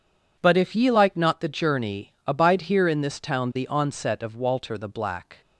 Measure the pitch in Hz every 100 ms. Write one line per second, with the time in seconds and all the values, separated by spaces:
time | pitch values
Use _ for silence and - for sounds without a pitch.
0 | _ _ _ _ 175 175 180 214 254 226
1 | 196 165 165 - 165 - 160 135 110 101
2 | - _ - 139 165 185 165 196 180 151
3 | 143 - - 131 127 131 131 147 147 -
4 | 131 107 113 113 123 127 - 107 107 113
5 | 104 90 - - _